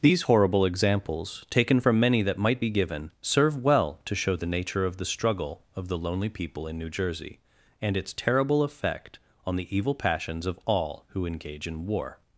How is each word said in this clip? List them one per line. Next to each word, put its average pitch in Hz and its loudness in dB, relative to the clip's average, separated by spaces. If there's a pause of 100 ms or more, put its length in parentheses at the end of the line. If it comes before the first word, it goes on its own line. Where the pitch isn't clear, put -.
These 175 6
horrible 98 4
examples, 92 -2
taken 123 4
from 117 4
many 120 4
that 95 0
might 110 0
be 113 -2
given, 82 -2 (100)
serve 147 2
well 120 2
to 101 -2
show 92 0
the 85 -4
nature 90 -2
of 92 -4
the 95 -4
struggle 90 -2 (140)
of 92 -6
the 87 -2
lonely 90 -2
people 80 -6
in 80 -6
New 82 -6
Jersey, 80 -4 (400)
and 104 -2
its 92 -4
terrible 139 2
effect - -6 (260)
on 92 0
the 90 -4
evil 104 0
passions 82 -2
of 87 -4
all 85 -2
who 90 -4
engage 76 -8
in 80 -6
war. 87 -4 (200)